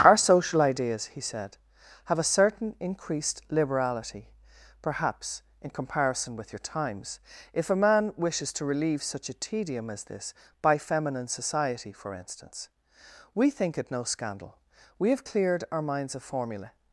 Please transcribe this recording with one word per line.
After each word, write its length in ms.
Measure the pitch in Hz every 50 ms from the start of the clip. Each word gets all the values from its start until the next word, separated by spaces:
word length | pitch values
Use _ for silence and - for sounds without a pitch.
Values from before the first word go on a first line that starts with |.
"Our 160 | - 175 208
social 460 | 214 - - 185 180 170 - - 160 147
ideas," 500 | 139 131 135 127 117 113 107 - - -
he 80 | 143
said, 380 | - - - 110 98 101 - _ _ _ _ _ - - - - _
"have 120 | - 170
a 60 | 160 160
certain 520 | - - - 196 214 214 - 226 214 - _
increased 640 | 180 180 190 - - - 165 151 151 - - - - _
liberality, 840 | 151 156 151 135 135 131 131 123 123 113 110 - - 101 110 - - - - - - - - - - _
perhaps, 640 | - 160 139 143 160 135 - _ - - - - _ _ _ _
in 80 | - 143
comparison 640 | - - 131 - - 156 143 131 127 - - 127 117
with 160 | 110 107 -
your 140 | - 101 -
times. 540 | - - 160 151 127 104 98 - - - - _ - - - - - -
If 160 | 170 160 -
a 60 | 190
man 360 | 190 202 208 214 214 214 214 -
wishes 340 | - 170 170 156 - 147 - -
to 120 | - 151
relieve 380 | 139 143 143 156 160 156 143 -
such 260 | - - 139 - -
a 40 | 123
tedium 580 | _ - - 214 220 208 165 131 117 110 113
as 140 | 104 104 -
this 280 | - 101 101 - - - _ - - _ _
by 200 | - 156 151 147
feminine 480 | - - 170 156 156 147 135 127 123
society, 640 | 120 - - 120 - - 151 147 135 123 117 - 107
for 240 | 95 - - 104 98
instance. 540 | 92 87 - - - - - - - - _ _ _ _ _ _ _ - - - - - _ _
We 160 | 196 254 294
think 260 | - - 202 170 151
it 140 | 143 123 -
no 120 | 131 123 120
scandal. 540 | - - - 120 107 98 98 87 - - _ _ _ _ _ - _ _
We 140 | _ 180 226
have 160 | 277 262 -
cleared 400 | - - 214 190 180 175 170 - -
our 140 | 165 160
minds 320 | 156 147 139 143 139 131 -
of 80 | 131
formulae. 480 | - - - 131 120 113 110 98 95 107 _ _ _ _